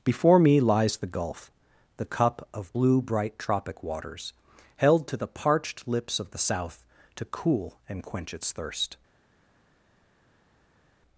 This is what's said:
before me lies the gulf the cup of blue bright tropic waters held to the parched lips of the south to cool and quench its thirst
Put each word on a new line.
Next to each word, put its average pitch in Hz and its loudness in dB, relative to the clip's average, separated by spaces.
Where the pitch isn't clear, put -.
before 170 6
me 147 6
lies 110 2
the 95 -10
gulf 87 -8
the 113 -6
cup - 0
of 104 -12
blue 131 2
bright 110 -4
tropic - -4
waters 78 -10
held 147 4
to - -4
the 113 -6
parched - -2
lips 120 -4
of 101 -10
the - -12
south 90 -4
to - -10
cool 113 -4
and 92 -8
quench 87 -10
its - -8
thirst - -8